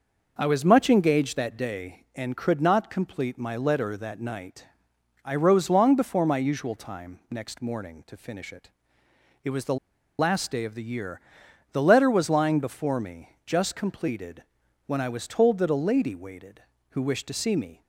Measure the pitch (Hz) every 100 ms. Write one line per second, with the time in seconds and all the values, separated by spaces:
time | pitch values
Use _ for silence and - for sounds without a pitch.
0 | _ _ _ - 147 143 160 247 - 226
1 | 165 151 139 - 117 110 123 101 90 -
2 | _ - 127 127 - 156 165 208 - -
3 | 185 - 127 127 117 117 139 147 107 104
4 | 110 107 117 110 92 - - _ _ _
5 | _ _ 135 143 165 196 175 185 247 269
6 | - 190 160 135 135 147 127 107 - 92
7 | 87 90 _ 117 107 - 120 117 92 80
8 | - 104 - 98 87 92 _ _ _ _
9 | _ _ _ _ 139 135 - 131 _ _
10 | _ - 160 190 - 123 113 113 113 120
11 | 95 87 _ - - _ _ 139 147 240
12 | 269 214 160 156 156 156 135 - 147 131
13 | 98 85 78 _ - 165 190 - 202 -
14 | 160 110 87 82 _ _ _ _ - 139
15 | 127 120 - - 233 196 175 143 170 269
16 | 175 87 95 92 95 - _ _ _ 139
17 | 131 131 - 135 226 185 90 85